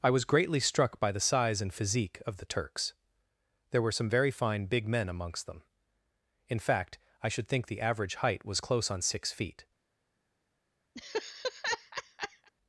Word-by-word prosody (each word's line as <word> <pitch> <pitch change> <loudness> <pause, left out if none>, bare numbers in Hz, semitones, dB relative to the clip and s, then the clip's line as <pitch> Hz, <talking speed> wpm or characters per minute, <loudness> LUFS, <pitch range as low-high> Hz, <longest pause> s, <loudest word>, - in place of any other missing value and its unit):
I 130 - +8
was 125 -1 +4
greatly 150 +2 +5
struck 130 +1 +3
by 105 - +3
the 105 - -4
size 115 -2 +4
and 95 -3 -3
physique 105 0 -1
of 115 -4 -5
the 100 - -13
Turks. - - -2 0.8
There 120 - +3
were 115 - +2
some 110 +2 0
very 130 +4 +5
fine 105 -5 -1
big 110 +2 +1
men 115 -2 +1
amongst 85 -1 -6
them - - -14 0.8
in - - -2
fact, - - 0 0.3
I 110 - +1
should 110 0 -3
think 130 -4 0
the 110 -2 -6
average 110 -3 0
height - - +1
was 100 -3 0
close 120 +3 +2
on 95 -3 -4
six - - +1
feet. - - -7
110 Hz, 160 wpm, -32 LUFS, 100-125 Hz, 0.8 s, I